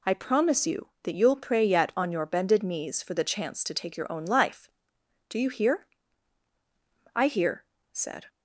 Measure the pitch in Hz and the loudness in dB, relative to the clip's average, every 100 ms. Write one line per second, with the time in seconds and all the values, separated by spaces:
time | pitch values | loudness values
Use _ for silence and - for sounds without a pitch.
0 | - 190 - 269 330 277 165 - - _ | -2 -4 2 2 4 2 0 -4 -8 _
1 | - 170 233 277 - 226 220 175 160 - | -8 2 4 4 0 2 4 4 2 -2
2 | 180 165 156 175 190 214 190 170 147 - | -2 -2 -2 -2 4 2 2 -4 -6 -8
3 | - 170 156 - 160 - - 151 170 165 | -4 -4 -2 -4 -6 -8 -8 -8 -8 -10
4 | - 165 160 254 214 - _ _ _ _ | -8 -6 0 2 2 -2 _ _ _ _
5 | _ _ _ 220 262 - 220 359 _ _ | _ _ _ -2 -2 0 0 0 _ _
6 | _ _ _ _ _ _ _ _ _ _ | _ _ _ _ _ _ _ _ _ _
7 | _ 233 277 220 170 - _ _ _ - | _ 0 0 2 0 -2 _ _ _ -10
8 | - - - _ | -10 -10 -16 _